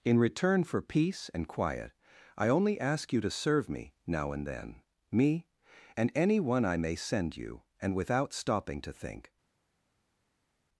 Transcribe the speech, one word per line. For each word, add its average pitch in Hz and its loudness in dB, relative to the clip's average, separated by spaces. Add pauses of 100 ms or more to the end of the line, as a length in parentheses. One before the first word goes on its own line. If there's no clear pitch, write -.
In 120 6
return 175 4
for 107 -2
peace - 0
and 82 -2
quiet, 65 -4 (460)
I 107 0
only 196 2
ask 147 -2
you 117 4
to 101 0
serve 147 0
me 62 -8 (140)
now 76 -2
and 71 -4
then, 57 -10 (300)
me, 147 2 (480)
and 113 0
any 202 4
one 123 2
I 87 0
may 82 0
send 87 -2
you, 58 -12 (180)
and 98 -2
without 123 0
stopping 90 -2
to 76 -10
think. 55 -12 (1500)